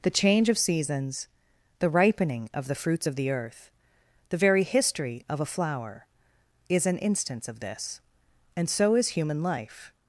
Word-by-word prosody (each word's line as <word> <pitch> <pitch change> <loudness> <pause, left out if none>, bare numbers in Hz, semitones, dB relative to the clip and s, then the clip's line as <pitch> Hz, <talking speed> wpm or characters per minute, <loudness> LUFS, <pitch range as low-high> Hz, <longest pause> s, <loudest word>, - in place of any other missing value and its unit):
The 185 - +2
change 205 +5 +5
of 230 - +4
seasons, 145 -8 -1 0.5
the 175 - +2
ripening 175 - +3
of 145 -2 -5
the 140 - -2
fruits 165 +3 -2
of 145 -4 -3
the 135 0 -1
earth, 120 -4 -7 0.6
the 180 - -2
very 195 +1 +6
history 155 - 0
of 150 +1 -4
a - - -1
flower 140 - -5 0.6
is 180 0 +3
an 180 -1 +1
instance 135 - -2
of 115 -1 -13
this; 105 - -8 0.6
and 170 -2 -1
so 205 +6 +4
is 240 -1 +3
human 155 -4 -2
life. 160 -12 -6
165 Hz, 165 wpm, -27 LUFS, 135-190 Hz, 0.6 s, very